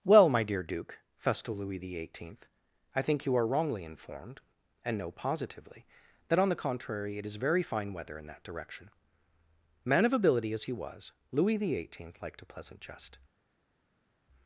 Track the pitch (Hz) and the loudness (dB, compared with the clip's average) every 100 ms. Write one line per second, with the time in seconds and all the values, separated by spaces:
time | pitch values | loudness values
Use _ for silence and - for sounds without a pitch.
0 | 185 208 170 120 104 98 85 87 - - | 10 10 10 6 2 -2 -2 -4 -6 -14
1 | _ _ 135 110 - 101 101 95 90 87 | _ _ 0 0 -2 -4 -4 -6 -6 -8
2 | 80 - 85 - - _ _ _ _ 131 | -8 -10 -14 -14 -20 _ _ _ _ -2
3 | 135 147 139 127 113 139 160 104 82 80 | 0 0 2 2 4 2 0 -2 -6 -12
4 | - 71 90 135 _ _ _ _ 120 107 | -12 -12 -12 -16 _ _ _ _ -4 -2
5 | 87 - 135 156 131 - - - - - | -4 -4 -2 -2 -4 -10 -16 -20 -20 -20
6 | - _ _ 165 196 180 147 123 - 104 | -20 _ _ 4 4 2 0 -2 -4 -4
7 | 104 104 104 104 135 180 175 113 101 90 | -4 -4 -6 -2 2 2 2 -2 -2 -6
8 | 80 76 76 71 - 82 76 - 101 _ | -8 -10 -12 -14 -10 -10 -10 -14 -18 _
9 | _ _ _ _ _ _ _ _ 123 147 | _ _ _ _ _ _ _ _ 0 4
10 | 233 254 190 123 107 110 - 117 69 87 | 4 4 4 4 0 -4 -4 -6 -8 -10
11 | - _ _ 131 196 214 202 107 82 - | -18 _ _ 0 2 0 0 -2 -4 -12
12 | 82 - 82 - - - 80 - - - | -14 -10 -10 -10 -16 -14 -14 -14 -16 -14
13 | - - _ _ _ _ _ _ _ _ | -14 -16 _ _ _ _ _ _ _ _
14 | _ _ _ _ | _ _ _ _